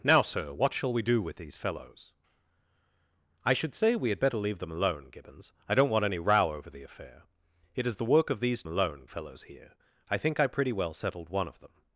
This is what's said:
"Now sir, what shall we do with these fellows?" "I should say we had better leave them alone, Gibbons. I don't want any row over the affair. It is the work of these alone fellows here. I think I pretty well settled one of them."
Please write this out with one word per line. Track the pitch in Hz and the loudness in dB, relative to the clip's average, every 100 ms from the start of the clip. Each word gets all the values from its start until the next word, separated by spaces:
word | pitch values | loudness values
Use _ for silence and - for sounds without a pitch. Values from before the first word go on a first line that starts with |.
"Now | - 156 | 6 4
sir, | - 98 76 | 4 -2 -4
what | 71 131 | 0 0
shall | - 131 | 0 -2
we | 117 | 0
do | 110 120 | 2 2
with | 85 | 0
these | - 80 - | -8 -14 -6
fellows?" | 101 78 64 - - _ _ _ _ _ _ _ _ _ _ _ _ _ | -6 -6 -12 -18 -20 _ _ _ _ _ _ _ _ _ _ _ _ _
"I | 120 | 0
should | 131 156 | 0 0
say | - 220 | 0 2
we | 233 123 | 2 0
had | 98 | 2
better | 135 117 | 0 0
leave | 104 95 | -2 -4
them | 85 | -6
alone, | 82 95 76 67 | 0 0 0 -10
Gibbons. | - - 69 - _ - | -18 -18 -18 -20 _ 0
I | |
don't | 127 139 | 2 4
want | 110 | 4
any | 101 90 | 2 0
row | 85 104 85 | 4 4 4
over | 76 71 | -2 -10
the | 69 | -16
affair. | 67 - 65 78 _ _ _ _ _ | -16 -16 -16 -18 _ _ _ _ _
It | - 123 | -4 -4
is | 110 | -2
the | |
work | 113 151 156 | 2 4 4
of | 113 | -2
these | 120 120 80 | 0 -2 -2
alone | 87 90 73 | 0 0 -2
fellows | 73 85 78 65 | -10 -10 -10 -14
here. | - 67 67 _ _ _ _ | -16 -18 -20 _ _ _ _
I | 104 | -2
think | 160 156 | 0 2
I | 135 | 0
pretty | - 131 | 2 0
well | 101 85 | 0 -2
settled | 80 101 90 80 | -2 -4 -4 -4
one | 95 82 | -4 -4
of | - | -8
them." | 71 _ _ | -20 _ _